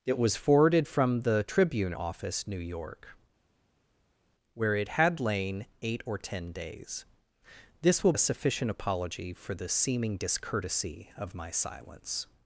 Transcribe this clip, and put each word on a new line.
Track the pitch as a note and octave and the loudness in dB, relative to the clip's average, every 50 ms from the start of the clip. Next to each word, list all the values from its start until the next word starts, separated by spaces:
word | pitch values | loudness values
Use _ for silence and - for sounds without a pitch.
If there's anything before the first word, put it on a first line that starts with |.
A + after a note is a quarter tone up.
| _ | _
It | C3 B2 | -2 0
was | B2 A#2+ A2 - | 2 2 2 2
forwarded | - - - C#3+ C#3+ D3+ E3 E3+ E3 D3+ | 0 4 6 8 8 8 8 6 4 2
from | - - D3 C3+ B2 B2 A#2+ | 2 2 4 4 4 4 2
the | A2+ A#2+ A2 G#2+ G#2 | 2 2 2 2 2
Tribune | - - - F#3+ E3 - A2 F#2+ F2 | 2 4 4 4 4 4 0 0 0
office, | E2+ - F2 E2+ E2+ - - F#2+ - - - | -2 -4 -4 -6 -4 -6 -6 -6 -6 -6 -6
New | G2+ G2+ F2+ | -4 -6 -6
York, | F2 E2+ F2 E2 E2 - - _ - - - - _ _ _ _ _ _ _ _ _ _ _ _ _ _ _ _ _ _ _ _ _ _ _ _ _ _ _ | -4 -6 -6 -6 -8 -8 -12 _ -18 -20 -20 -20 _ _ _ _ _ _ _ _ _ _ _ _ _ _ _ _ _ _ _ _ _ _ _ _ _ _ _
where | A#2 A2+ G#2+ G#2 | 0 2 2 2
it | G#2 G#2 - | 2 0 -2
had | - - D#3+ F3 E3+ D#3 | 2 4 4 4 4 0
lain | B2+ A2 G#2 G2 F#2+ F#2+ F#2+ G2 A2+ - _ _ | 0 0 0 0 0 -2 -4 -6 -8 -10 _ _
eight | - A2+ A2+ A2+ - | -6 -4 -4 -4 -4
or | A#2+ G#2+ F#2+ | -6 -6 -6
ten | - - G#2 F#2 E2+ E2+ | -6 -6 -6 -6 -6 -6
days. | E2 E2 E2 D#2+ - - - - - - - _ _ _ _ _ _ _ _ - - - - - _ _ | -8 -8 -10 -10 -10 -14 -14 -12 -12 -14 -14 _ _ _ _ _ _ _ _ -20 -20 -20 -20 -20 _ _
This | - F3 F3+ - - | 2 2 4 6 4
will | F#3+ | 4
a | D3+ | 4
sufficient | - - - B2 - - C#3+ - - B2+ A2+ | 4 0 0 -2 0 0 0 0 2 -2 -2
apology | G2+ - - G#2 F#2+ F2+ F2+ F2 - - F#2 F2+ F2+ | -2 -2 -2 -2 0 0 -2 -4 -6 -6 -8 -8 -8
for | - - - G2+ | -10 -8 -8 -6
the | G2+ F#2+ E2+ | -6 -4 -4
seeming | - - - C#3 B2+ B2 A#2 A2 G#2 | -2 0 0 0 0 0 0 -2 -2
discourtesy | F#2 G2+ F2+ - - - - - G#2+ F#2 E2+ - - - F2 D2 - F#2+ - - | -2 -2 -4 -4 -4 -4 -4 -4 -2 -2 -2 -4 -4 -4 -6 -8 -10 -16 -18 -10
of | - G#2 F#2 - | -10 -10 -8 -8
my | F2 E2 E2 | -10 -10 -6
silence. | - - - - - - - - - - - - - - - _ _ _ _ | -6 -6 -6 -6 -8 -12 -16 -16 -18 -16 -10 -8 -8 -8 -8 _ _ _ _